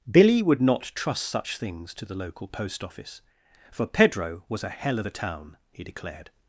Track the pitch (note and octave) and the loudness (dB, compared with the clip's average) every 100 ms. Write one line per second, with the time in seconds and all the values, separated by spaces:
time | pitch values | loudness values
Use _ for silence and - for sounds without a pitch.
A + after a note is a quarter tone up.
0 | - D#3+ G#3+ A#3+ F#3+ C#3 B2+ B2 - - | 8 8 10 6 4 4 4 2 -2 -6
1 | - - - A2+ - - A2 E2 E2+ - | -4 -4 -4 -6 -6 -8 -8 -8 -12 -14
2 | G2+ F#2+ F2+ - F#2+ - G2+ - F#2+ - | -10 -8 -8 -10 -12 -8 -8 -8 -12 -14
3 | - - _ _ _ _ - - A2+ - | -16 -18 _ _ _ _ -16 -6 -4 4
4 | G#3+ G#2 E2 E2+ _ A2 F#2 - C#3 A#2 | 4 4 -6 -8 _ -8 -8 -6 -4 -4
5 | G2+ - G2 D#2 D2 - _ - F2+ - | -6 -6 -8 -8 -14 -20 _ -16 -16 -12
6 | F2 D#2 - _ | -12 -14 -20 _